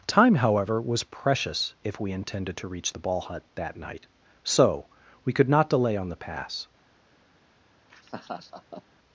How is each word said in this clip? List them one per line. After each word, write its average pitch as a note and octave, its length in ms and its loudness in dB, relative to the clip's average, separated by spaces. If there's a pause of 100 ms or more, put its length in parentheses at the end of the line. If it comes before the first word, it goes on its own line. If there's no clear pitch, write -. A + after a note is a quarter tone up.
Time, A3 280 8
however, A2 460 2
was A#2+ 220 -2
precious - 800 -2
if G#2 160 -6
we G2+ 120 -4
intended F#2+ 460 -6
to - 140 -10
reach F2+ 240 -8
the - 80 -14
Ball F#2 220 -2
hut E2+ 240 -10 (120)
that E2+ 220 -8
night, D#2+ 300 -12 (360)
so F2+ 440 4 (360)
we C3 100 -2
could B2+ 160 4
not D3+ 200 4
delay A#2+ 280 2
on F#2 120 -4
the E2 80 -8
pass. - 500 -12 (2500)